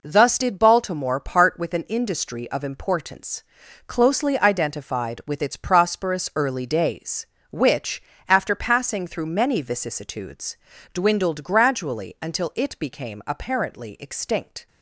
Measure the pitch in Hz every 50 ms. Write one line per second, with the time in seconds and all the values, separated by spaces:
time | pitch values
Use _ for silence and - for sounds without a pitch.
0 | - 151 151 202 233 240 - - 262 247 202 175 220 220 233 240 226 - 175 147
1 | 139 127 127 143 _ - - 180 175 185 - - 170 165 - 170 170 - 214 233
2 | 247 214 170 - - - 120 117 120 - - 139 143 139 135 - - - 185 160
3 | - - - - - - - - _ _ _ _ - - - - - - - -
4 | 240 262 277 - 302 285 277 - - 208 202 180 160 147 147 151 135 - 139 123
5 | 120 117 120 - - - 147 - 147 135 - - - - 190 175 175 175 - _
6 | - 185 185 185 - - _ 160 147 135 131 131 127 123 147 165 170 139 104 -
7 | _ - - - - _ _ _ _ _ - 156 240 247 147 117 - - - -
8 | _ _ _ _ _ - 190 190 - - 202 - - - 240 254 247 - - 196
9 | 180 175 - - 160 160 165 190 233 294 269 175 127 120 120 - - 117 - -
10 | 104 - - 110 98 85 - _ - - - _ _ _ - - - _ _ 175
11 | 180 214 214 208 185 175 151 151 143 - 190 220 233 262 254 - 170 147 123 110
12 | 98 87 - _ - 165 160 - 180 160 _ - 269 - - _ 156 131 - -
13 | 139 117 104 104 - - 147 _ - 226 262 247 175 110 - - 120 110 98 _
14 | 143 - - - - - 233 170 104 _ _ - - _ _ _